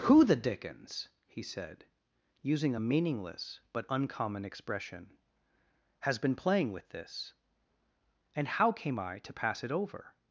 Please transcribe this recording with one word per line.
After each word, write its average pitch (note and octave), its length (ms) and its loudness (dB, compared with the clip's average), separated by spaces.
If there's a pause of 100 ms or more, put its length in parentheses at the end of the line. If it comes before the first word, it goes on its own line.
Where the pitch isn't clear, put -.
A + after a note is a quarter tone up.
Who D#4 200 10
the G3+ 100 6
dickens," - 720 -6 (180)
he - 160 -10
said, F2+ 420 -12 (560)
using C#3+ 340 0
a A2+ 60 -2
meaningless, A#2 800 -2 (140)
but A#2 160 -4
uncommon A2+ 560 -2
expression, F#2+ 680 -8 (880)
"has B2+ 180 -2
been C3 160 2
playing F#3 360 2
with F#2 180 -10
this; - 440 -12 (1000)
and C#3+ 120 -2
how A3+ 240 2
came C3 280 -4
I F#2 200 -6
to - 140 -16
pass - 300 -2
it A#2+ 80 -6
over?" G3 440 -6 (160)